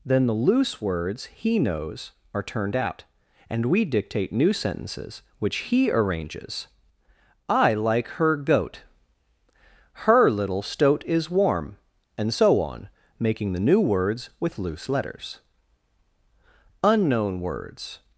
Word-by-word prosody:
Then 130 -1 +3
the 115 - +1
loose 200 - +2
words 95 +2 -3
he 225 0 -1
knows 80 - -3 0.2
are - - -3
turned 100 0 -4
out, 130 - -3 0.5
and 115 +1 -2
we 205 - +3
dictate 105 - -2
new 150 - +3
sentences, - - -6 0.2
which - - -1
he 255 +2 +2
arranges:' 90 -8 -3 0.8
I - - +5
like 110 +2 0
her 160 -2 +1
goat';' 145 - 0 1.1
her 230 +4 +6
little 100 -2 -2
stoat 145 +7 +2
is 165 -1 0
warm,' 180 - +1 0.4
and 110 +1 -1
so 110 - +5
on, - - -7 0.3
making 110 -3 -1
the 90 - -3
new 185 - +5
words 105 - 0
with 170 -8 -4
loose 85 -5 -7
letters. - - -5 1.4
Unknown 130 - +3
Words. 90 - -8
115 Hz, 125 wpm, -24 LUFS, 100-165 Hz, 1.4 s, her